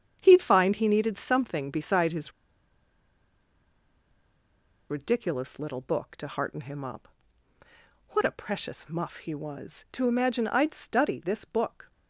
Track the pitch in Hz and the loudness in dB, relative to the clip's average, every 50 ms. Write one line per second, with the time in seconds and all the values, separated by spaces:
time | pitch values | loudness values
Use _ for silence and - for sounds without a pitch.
0 | _ _ _ _ - 381 370 370 - - 214 185 180 190 208 - 220 214 208 214 | _ _ _ _ 10 10 10 10 8 4 6 6 6 4 2 2 2 2 4 2
1 | 214 226 202 - - - 254 262 254 - - 151 139 139 139 156 151 - 202 185 | 2 0 -4 -4 -2 0 0 0 0 -2 -4 -6 -6 -4 -4 -6 -2 0 2 2
2 | 170 165 165 160 147 - _ _ _ _ _ _ _ _ _ _ _ _ _ _ | 2 2 -2 -4 -8 -10 _ _ _ _ _ _ _ _ _ _ _ _ _ _
3 | _ _ _ _ _ _ _ _ _ _ _ _ _ _ _ _ _ _ _ _ | _ _ _ _ _ _ _ _ _ _ _ _ _ _ _ _ _ _ _ _
4 | _ _ _ _ _ _ _ _ _ _ _ _ _ _ _ _ _ _ 147 143 | _ _ _ _ _ _ _ _ _ _ _ _ _ _ _ _ _ _ -8 -8
5 | - - 247 240 - 185 147 127 131 - - - 143 151 139 131 127 - 160 123 | 0 -2 -2 0 0 -4 -4 -2 -6 -8 -10 -10 -8 -8 -8 -10 -4 -2 -2 -2
6 | - _ - - - - - - 139 - - 151 123 135 143 147 139 127 - - | -2 _ -14 -12 -12 -8 -6 -6 -6 -4 -6 -10 -10 -10 -10 -8 -8 -8 -10 -12
7 | _ - _ _ _ _ _ _ _ _ _ _ - _ - - - _ _ _ | _ -20 _ _ _ _ _ _ _ _ _ _ -20 _ -20 -20 -20 _ _ _
8 | _ _ - 415 - - - - - - 208 - - - 143 - - - 160 165 | _ _ -4 -2 -2 -2 -4 -6 -6 -6 -6 -4 -4 -8 -10 -12 -12 -8 -6 -6
9 | 170 - - - - 170 156 143 156 151 143 - - - - - - _ - - | -6 -6 -10 -12 -10 -8 -8 -8 -8 -10 -10 -12 -14 -14 -16 -18 -20 _ -6 -2
10 | 254 240 240 247 254 254 247 - 226 220 - 247 302 311 - - - - - 226 | 0 0 2 2 0 0 0 0 -2 0 2 0 0 0 -2 -10 -10 -2 0 0
11 | 294 - 143 127 - 175 214 - - _ - 220 226 - _ _ - _ _ _ | 0 0 -2 -6 -4 -6 -6 -6 -8 _ -2 -2 -2 -2 _ _ -20 _ _ _
12 | _ | _